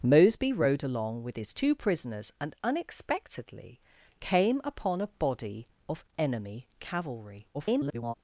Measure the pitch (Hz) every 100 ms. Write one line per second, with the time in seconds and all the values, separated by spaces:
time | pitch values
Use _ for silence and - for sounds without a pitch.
0 | 120 147 190 - 262 226 139 143 139 123
1 | 110 117 117 113 107 - 277 294 214 165
2 | 123 107 107 _ 147 - 226 302 - -
3 | - 302 - - - 107 98 120 _ _
4 | _ _ - 185 202 269 294 - 196 180
5 | 202 _ 143 123 110 107 - _ - 160
6 | - - 147 120 101 110 - _ - 175
7 | 165 117 104 101 - 147 208 262 277 117
8 | 117 117